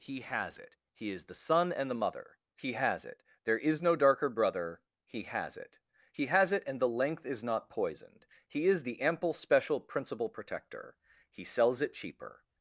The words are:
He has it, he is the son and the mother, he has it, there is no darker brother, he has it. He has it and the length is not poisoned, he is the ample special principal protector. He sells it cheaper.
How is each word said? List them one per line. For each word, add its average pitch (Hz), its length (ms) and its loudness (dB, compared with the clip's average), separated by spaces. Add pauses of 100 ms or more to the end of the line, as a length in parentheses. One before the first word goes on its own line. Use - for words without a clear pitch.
He 135 200 -8
has 104 360 -4
it, - 200 -18 (180)
he 104 160 -6
is 90 140 -8
the 90 100 -12
son 175 360 2
and 135 160 -2
the 131 60 -4
mother, 107 480 -4 (180)
he 131 180 -6
has 113 300 0
it, - 160 -14 (220)
there 113 160 2
is 156 240 0
no 170 140 4
darker 139 320 4
brother, 92 520 0 (220)
he 107 200 -8
has 87 340 -6
it. - 220 -16 (340)
He 143 140 -2
has 180 260 4
it 202 120 0
and 135 160 -4
the 127 60 6
length 131 380 0
is 127 180 -4
not 117 260 -2
poisoned, - 560 -4 (220)
he 151 200 -2
is 185 180 2
the 120 180 -6
ample 160 320 0
special 139 460 2
principal - 500 -4
protector. - 680 -10 (340)
He 92 120 -14
sells 120 380 2
it 143 140 -2
cheaper. - 500 -12 (160)